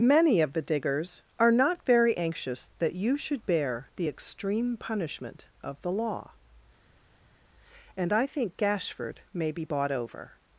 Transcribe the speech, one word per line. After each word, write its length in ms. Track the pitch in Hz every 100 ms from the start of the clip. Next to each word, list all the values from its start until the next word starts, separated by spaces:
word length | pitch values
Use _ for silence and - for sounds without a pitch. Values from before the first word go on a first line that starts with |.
Many 400 | 240 294 339 196
of 120 | 151
the 100 | 160
diggers 580 | 143 147 143 143 175 - _ -
are 140 | 233
not 340 | 233 277 349
very 320 | - 240 233 -
anxious 540 | 165 160 - 123 - _
that 160 | 165
you 220 | 180 214 285
should 280 | - 269
bear 460 | - 165 139 120 131 -
the 120 | 160
extreme 720 | - - - 196 214 247 233
punishment 720 | - 214 160 - 120 - - _
of 220 | - 139
the 80 | 175
law, 440 | 196 226 139 - - _ - _ _ _ _ _ _ _ _ _ _ - - -
and 160 | - 175
I 140 | 214
think 320 | 269 - 214 -
Gashford 600 | 202 208 - - 117 117 _
may 200 | 180 160
be 120 | 151
bought 300 | 156 143 139
over. 480 | 135 117 - - - _